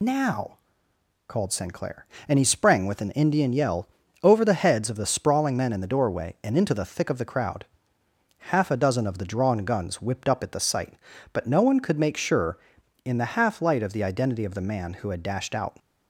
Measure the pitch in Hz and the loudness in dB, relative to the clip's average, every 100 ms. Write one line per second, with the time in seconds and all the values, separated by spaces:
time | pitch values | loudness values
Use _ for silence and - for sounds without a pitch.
0 | 220 269 254 117 - - _ _ _ _ | 0 0 0 -2 -8 -14 _ _ _ _
1 | _ _ - 117 98 - 90 - 92 - | _ _ -6 -4 -4 -4 -6 -8 -12 -12
2 | - - - 139 131 - 214 127 95 101 | -18 -18 0 2 2 4 4 4 2 -4
3 | 104 135 151 147 135 127 135 87 - _ | -4 0 2 2 0 0 0 -4 -8 _
4 | _ _ 175 220 220 175 180 117 107 107 | _ _ 6 6 4 4 4 2 -2 -6
5 | 104 - 151 147 147 123 127 101 92 135 | -4 0 2 2 2 0 -2 -2 -2 0
6 | 120 87 82 - - 135 202 104 90 - | 0 -2 -8 -10 -2 0 2 -2 -6 -4
7 | 170 127 117 131 101 101 - _ _ _ | -4 -4 -4 -4 -4 -6 -16 _ _ _
8 | _ _ _ _ - 185 190 127 139 123 | _ _ _ _ 0 0 2 2 2 2
9 | 104 92 92 110 131 113 95 110 85 - | -2 -4 -6 0 2 2 0 -2 -4 -6
10 | 110 127 - 127 98 - - 98 - - | -6 -2 0 0 -2 -4 -2 -2 -6 -14
11 | - - - - 113 151 254 269 262 151 | -20 -20 -6 -6 2 4 4 2 0 0
12 | 151 - - 143 82 - _ _ _ _ | 0 -2 0 2 0 -4 _ _ _ _
13 | 131 120 117 - 226 - 165 139 104 107 | -4 -2 -2 2 0 2 0 0 -2 -2
14 | 98 95 131 113 101 98 95 104 87 87 | -2 0 -2 -2 -4 -4 -4 -6 -8 -8
15 | 101 90 85 98 - 107 87 - _ _ | -6 -6 -6 -6 -6 -6 -6 -10 _ _